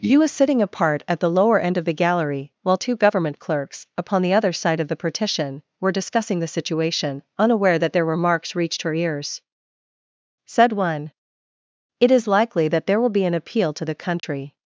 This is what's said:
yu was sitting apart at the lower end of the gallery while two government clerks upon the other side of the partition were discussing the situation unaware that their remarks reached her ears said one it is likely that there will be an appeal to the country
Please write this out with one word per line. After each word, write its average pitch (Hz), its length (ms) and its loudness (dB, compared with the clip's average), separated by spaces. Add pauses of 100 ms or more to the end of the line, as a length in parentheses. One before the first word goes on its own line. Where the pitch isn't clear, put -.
yu 233 140 4
was 302 140 4
sitting 269 320 2
apart 156 440 0
at 175 120 -4
the 170 100 0
lower 196 300 4
end 180 180 0
of 170 80 -4
the 170 80 0
gallery 151 580 -2 (120)
while 185 120 2
two 233 220 -2
government 180 420 2
clerks - 480 -6 (120)
upon 185 240 -2
the 180 100 2
other 202 220 2
side 165 260 -2
of 151 80 -2
the 160 80 -4
partition 156 680 -4 (160)
were 190 140 0
discussing 190 480 -2
the 165 80 -2
situation 160 760 -4 (160)
unaware 202 400 2
that 156 140 0
their 170 140 0
remarks 170 500 -2
reached 170 260 -4
her 156 120 -4
ears 160 480 -4 (1040)
said 233 260 4
one 160 400 -2 (880)
it 247 100 6
is 254 160 4
likely 196 440 2
that 160 160 0
there 202 120 2
will 240 120 2
be 196 160 2
an 175 80 0
appeal 165 400 -2
to - 100 -8
the 151 100 -4
country 147 600 -6 (140)